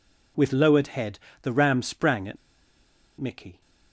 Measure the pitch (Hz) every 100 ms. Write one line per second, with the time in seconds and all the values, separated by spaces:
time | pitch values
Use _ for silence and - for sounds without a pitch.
0 | _ _ _ - 139 135 156 147 135 -
1 | 107 98 - _ 135 120 143 127 - -
2 | 160 117 95 - _ _ _ _ _ _
3 | _ - 131 - 95 92 _ _ _